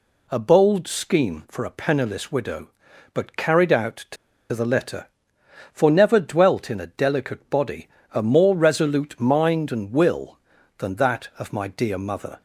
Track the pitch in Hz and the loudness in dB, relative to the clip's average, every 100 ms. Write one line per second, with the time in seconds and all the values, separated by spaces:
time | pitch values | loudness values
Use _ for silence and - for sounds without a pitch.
0 | _ _ _ 120 107 175 202 202 - - | _ _ _ -6 4 6 6 2 -6 -10
1 | - 175 110 78 - - 101 - - 147 | -2 0 0 -6 -12 -10 -10 -6 -2 0
2 | 117 95 - 139 98 78 78 _ _ - | -2 -6 -6 -6 -6 -10 -14 _ _ -20
3 | _ - 107 - - 160 180 135 110 - | _ -8 -8 -6 2 4 4 2 0 -10
4 | - - _ _ _ 113 117 127 - 90 | -20 -20 _ _ _ -4 0 0 -2 -14
5 | - _ _ _ _ - - - 156 160 | -14 _ _ _ _ -20 -20 0 4 6
6 | 208 220 143 156 185 120 - 107 85 - | 6 4 2 2 4 2 -6 -10 -10 -4
7 | 139 143 - - _ 139 127 78 - _ | -2 -2 -6 -14 _ -2 -2 -8 -16 _
8 | _ 123 110 143 196 185 160 151 151 143 | _ -4 2 4 4 4 2 2 0 -2
9 | 147 - 120 147 160 160 151 117 101 127 | -4 -4 0 2 2 0 -4 -6 -4 2
10 | 170 76 67 _ _ _ _ _ 101 95 | 2 0 -10 _ _ _ _ _ -8 -2
11 | 131 117 - - - 113 98 - 117 92 | -2 -2 -10 -14 -10 -8 -8 -6 -4 -4
12 | 98 98 - - | -6 -8 -10 -14